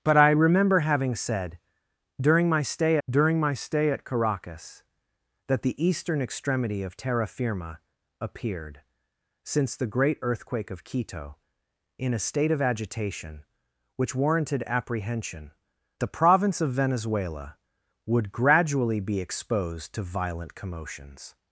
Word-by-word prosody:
But 155 Hz, -1 st, +5 dB
I 150 Hz, 0 st, +10 dB
remember 180 Hz, +5 st, +6 dB
having 145 Hz, -5 st, +1 dB
said, 95 Hz, -6 st, -4 dB, 0.6 s
during 165 Hz, +5 st, +5 dB
my 155 Hz, -2 st, +3 dB
stay 160 Hz, +3 st, +2 dB
during 155 Hz, +5 st, +4 dB
my 150 Hz, -2 st, +1 dB
stay 150 Hz, +3 st, 0 dB
at 140 Hz, -, -4 dB
Caracas, 105 Hz, -9 st, -4 dB, 0.6 s
that 135 Hz, -3 st, +1 dB
the 130 Hz, +3 st, -2 dB
eastern 170 Hz, -4 st, 0 dB
extremity 125 Hz, -5 st, -2 dB
of 95 Hz, -1 st, -8 dB
Terra 120 Hz, -4 st, -1 dB
Firma 95 Hz, -10 st, -5 dB, 0.4 s
appeared, 80 Hz, -10 st, -7 dB, 0.6 s
since 140 Hz, -5 st, -1 dB
the 130 Hz, -, -3 dB
great 135 Hz, +7 st, +1 dB
earthquake 120 Hz, -2 st, -4 dB
of 90 Hz, -3 st, -10 dB
Quito, 75 Hz, -, -7 dB, 0.6 s
in 130 Hz, -1 st, -1 dB
a -, -, -1 dB
state 150 Hz, +8 st, +1 dB
of 150 Hz, -3 st, +1 dB
agitation, 105 Hz, -, -4 dB, 0.5 s
which 130 Hz, 0 st, -1 dB
warranted 145 Hz, -1 st, +1 dB
apprehension 115 Hz, -9 st, -4 dB, 0.5 s
the -, -, -1 dB
province 185 Hz, +3 st, +5 dB
of 155 Hz, -6 st, 0 dB
Venezuela 110 Hz, -, -2 dB, 0.5 s
would 115 Hz, -3 st, 0 dB
gradually 135 Hz, -, +4 dB
be 100 Hz, 0 st, -3 dB
exposed 85 Hz, -3 st, -4 dB
to 110 Hz, -, -5 dB
violent 90 Hz, -3 st, -6 dB
commotions. 80 Hz, -7 st, -11 dB
120 Hz, 130 wpm, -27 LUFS, 95-150 Hz, 0.6 s, I